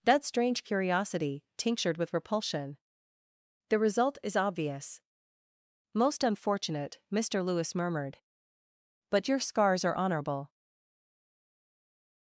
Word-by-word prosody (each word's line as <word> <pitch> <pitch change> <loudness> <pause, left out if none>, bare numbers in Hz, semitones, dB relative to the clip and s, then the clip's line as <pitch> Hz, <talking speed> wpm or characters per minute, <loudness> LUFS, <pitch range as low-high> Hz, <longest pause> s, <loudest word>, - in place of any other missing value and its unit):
That 275 +4 +6
strange 245 -1 +1
curiosity, 180 -7 0 0.2
tinctured 225 -8 +1
with 170 0 -3
repulsion! 165 -6 -2 0.9
"The 220 - +5
result 235 +5 +3
is 210 - -4
obvious." 165 -8 -1 0.9
"Most 270 +6 +2
unfortunate," 200 - -1
Mister 210 -2 +1
Lewis 175 -1 -1
murmured. 165 -6 -2 0.9
"But 200 -1 +3
your 270 0 +3
scars 195 -6 +3
are 175 - +2
honorable. 150 -6 -2
190 Hz, 100 wpm, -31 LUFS, 165-220 Hz, 0.9 s, That